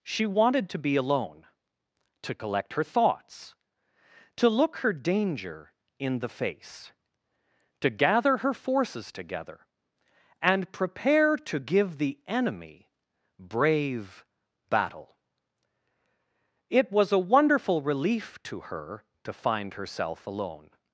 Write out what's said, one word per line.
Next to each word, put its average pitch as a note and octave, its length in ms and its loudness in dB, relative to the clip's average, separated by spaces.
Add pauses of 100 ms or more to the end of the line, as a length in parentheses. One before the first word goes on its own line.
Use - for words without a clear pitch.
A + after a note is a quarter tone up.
She - 220 -2
wanted G#3+ 440 2
to - 80 -8
be C#3+ 200 0
alone, B2+ 500 0 (760)
to C3 120 -6
collect G2+ 400 -4
her D#3 100 -2
thoughts, - 720 -2 (840)
to A#3+ 120 4
look C4 300 2
her G#3+ 160 0
danger C3 800 -4 (240)
in C3 220 -2
the A#2+ 100 -4
face, - 640 -8 (920)
to C#3+ 80 2
gather G3+ 480 2
her C4 160 -2
forces B3+ 580 -2
together, E2 540 -10 (760)
and F#3 300 2
prepare D4+ 640 2
to - 240 -6
give D#3+ 400 0
the C#3 300 -2
enemy A#2+ 640 -4 (500)
brave A#2+ 840 -2 (460)
battle. E2+ 460 -2 (1500)
It B3 220 2
was G3+ 200 4
a G3 80 4
wonderful G#3 600 4
relief D3 640 -2
to F#2+ 180 -10
her E2+ 420 -10 (200)
to - 100 -10
find G#2 420 -4
herself F2+ 520 -6
alone. F2+ 480 -8 (180)